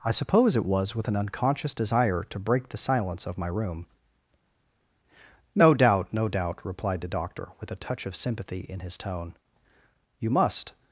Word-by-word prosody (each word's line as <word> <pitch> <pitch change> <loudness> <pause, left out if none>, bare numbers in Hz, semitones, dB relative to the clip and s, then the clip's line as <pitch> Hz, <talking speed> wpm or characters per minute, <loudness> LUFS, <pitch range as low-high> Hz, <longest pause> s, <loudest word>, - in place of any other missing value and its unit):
I 115 - +1
suppose 225 - +5
it - - +1
was 95 +3 0
with 110 -1 -4
an 105 - 0
unconscious 130 +8 -1
desire 115 -5 +1
to 100 - -7
break 120 +6 0
the - - -9
silence 105 -10 0
of 90 - -7
my 95 - -4
room." 85 -2 -5 1.7
"No 160 -2 +9
doubt, 115 -9 +4
no 110 0 0
doubt," 90 -3 -4
replied 95 -1 -4
the 90 -1 -8
doctor, - - -6
with - - -9
a - - -11
touch - - -6
of 95 - -7
sympathy 115 -5 -2
in 95 +1 -10
his 90 -1 -7
tone. 85 -3 -8 0.9
"You - - -2
must - - +2
100 Hz, 175 wpm, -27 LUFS, 90-120 Hz, 1.7 s, No